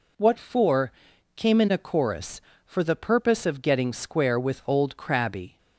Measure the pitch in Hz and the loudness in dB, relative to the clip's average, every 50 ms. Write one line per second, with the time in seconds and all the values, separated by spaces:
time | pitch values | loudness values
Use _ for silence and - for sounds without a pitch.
0 | _ _ _ _ 202 226 233 - - - - 247 226 170 135 135 135 123 _ _ | _ _ _ _ 2 2 2 0 -10 -4 0 0 2 2 2 2 0 -4 _ _
1 | _ _ _ _ _ _ _ - - 226 220 226 220 202 190 175 _ - - 160 | _ _ _ _ _ _ _ -2 2 2 4 4 4 2 0 -2 _ -2 -2 0
2 | 135 110 92 78 90 - - - _ _ _ _ _ _ - 190 165 160 160 _ | 0 0 -4 -6 -10 -14 -16 -18 _ _ _ _ _ _ -4 -4 -2 -2 -2 _
3 | - - 226 240 _ 240 226 - - 180 143 135 - 151 139 127 127 123 120 - | 0 0 0 2 _ 0 0 0 -2 -6 -6 -2 0 0 0 2 0 -4 -4 -8
4 | - - - 165 143 127 120 120 127 135 127 - _ - 139 139 143 135 - - | -12 -6 -2 0 0 2 0 0 -2 -4 -6 -6 _ -2 0 0 0 -2 -4 -12
5 | - - 147 123 120 110 95 95 90 - _ _ _ _ _ | -6 -2 -2 -2 -2 -2 -6 -8 -12 -14 _ _ _ _ _